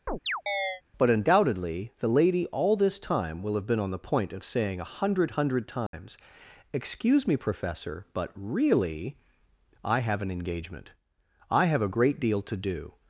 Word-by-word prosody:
But 125 -2 +5
undoubtedly 110 - +3
the 120 - -1
lady 170 +9 +4
all 210 +4 +2
this 200 -1 +3
time 85 - -3
will 105 0 -2
have 105 -1 -3
been 115 -2 +2
on 100 -2 -2
the 95 - -5
point - - -1
of - - -10
saying 100 -6 -2
a 85 - -9
hundred 195 -4 0
hundred 130 -6 0
times: - - -8 0.5
"Excuse 270 +4 +2
me, 165 -8 +3
Professor, - - -5
but - - -4
really... 100 - 0 0.6
I 115 +4 +2
have 105 -4 -1
an 95 -2 -4
engagement... 85 -1 -7 0.6
I 180 - +5
have 150 -7 +2
a 105 - +1
great 120 +9 +2
deal 110 -7 +1
to 105 +2 -6
do..." 95 -6 -6
110 Hz, 160 wpm, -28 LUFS, -, 0.6 s, But